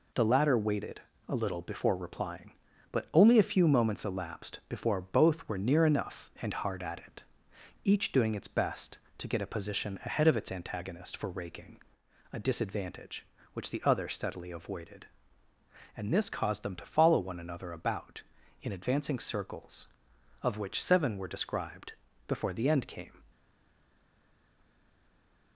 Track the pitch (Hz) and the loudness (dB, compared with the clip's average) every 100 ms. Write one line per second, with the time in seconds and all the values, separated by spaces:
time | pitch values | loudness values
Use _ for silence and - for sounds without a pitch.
0 | _ - 110 131 151 120 107 104 98 - | _ 2 4 4 4 2 2 -2 -4 -12
1 | - _ - 131 110 87 85 104 117 92 | -18 _ -6 -2 0 -2 -6 0 0 0
2 | 87 - 92 87 92 _ _ _ _ 117 | -4 -6 -6 -6 -14 _ _ _ _ -6
3 | - 156 214 240 - 190 165 135 113 101 | 2 8 10 8 6 4 6 6 4 0
4 | 104 92 82 82 - - _ 117 117 98 | -2 -4 -6 -8 -12 -12 _ -2 0 0
5 | 90 123 160 160 - 98 104 151 160 143 | 2 6 6 4 -4 -2 2 4 6 4
6 | - - - - 113 - 101 92 87 85 | 0 -12 -18 -8 -6 -2 -4 -4 -6 -8
7 | - - - _ _ - - _ - 202 | -12 -20 -20 _ _ -20 -20 _ 0 2
8 | - 131 110 107 - - 87 - - - | 2 2 2 -2 -2 -2 -2 -4 -8 -10
9 | _ - 113 110 101 110 98 101 104 98 | _ -12 -4 -4 -2 -4 -4 -4 -4 -8
10 | 107 - 156 120 - 92 - 90 87 85 | -6 4 4 4 -2 -8 -6 -6 -6 -10
11 | 87 - 101 92 85 - - - - _ | -12 -6 -6 -6 -8 -10 -16 -20 -20 _
12 | _ _ _ 120 117 120 101 107 92 - | _ _ _ -4 -2 0 -2 -2 -6 -8
13 | - - - _ - - - 113 139 110 | -12 -14 -14 _ -12 -8 -6 0 2 2
14 | 87 - 98 90 90 85 - 92 85 - | 0 -4 -4 -6 -8 -10 -8 -8 -8 -18
15 | - _ _ _ _ _ _ - - - | -20 _ _ _ _ _ _ -20 -16 -8
16 | 104 170 - - 107 107 107 90 - - | 0 0 0 -2 0 0 -4 -8 -2 4
17 | 165 135 92 87 85 87 90 85 113 101 | 6 6 0 -8 -8 -8 -8 -4 -2 -4
18 | - - - _ - _ - 95 - 139 | -8 -16 -16 _ -20 _ -6 -4 0 0
19 | 147 131 - 107 92 85 - 104 - _ | 0 -2 -2 -4 -4 -10 -6 -6 -6 _
20 | _ _ _ - 127 107 98 - - 180 | _ _ _ -4 -4 -2 -4 -4 2 4
21 | 139 98 92 95 - 101 85 - - - | 2 -2 -6 -6 -2 -4 -4 -10 -16 -18
22 | _ _ - 135 101 92 131 151 - - | _ _ -6 -2 -2 0 2 2 0 -12
23 | - - - _ _ _ _ _ _ _ | -14 -18 -20 _ _ _ _ _ _ _
24 | _ _ _ _ _ _ _ _ _ _ | _ _ _ _ _ _ _ _ _ _
25 | _ _ _ _ _ | _ _ _ _ _